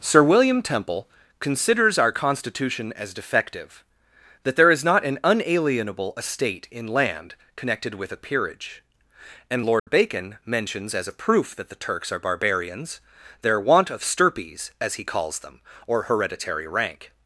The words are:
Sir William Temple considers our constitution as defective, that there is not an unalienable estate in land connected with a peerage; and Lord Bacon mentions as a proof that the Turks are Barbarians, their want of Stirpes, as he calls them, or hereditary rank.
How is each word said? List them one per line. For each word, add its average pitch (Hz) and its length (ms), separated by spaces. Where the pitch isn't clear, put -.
Sir 151 200
William 247 400
Temple 98 440
considers 220 600
our 117 120
constitution 127 840
as 104 180
defective, 98 720
that 131 140
there 165 160
is 143 120
not 175 220
an 139 180
unalienable 143 920
estate 113 540
in 117 160
land 107 480
connected 117 380
with 98 180
a 95 60
peerage; - 680
and 123 160
Lord 113 260
Bacon 110 540
mentions 107 500
as 92 140
a - 100
proof 214 380
that 95 120
the - 140
Turks 95 300
are 87 80
Barbarians, 90 800
their 110 160
want 160 320
of 113 140
Stirpes, - 680
as 107 140
he 104 100
calls 82 360
them, 69 220
or 117 160
hereditary 90 640
rank. 90 440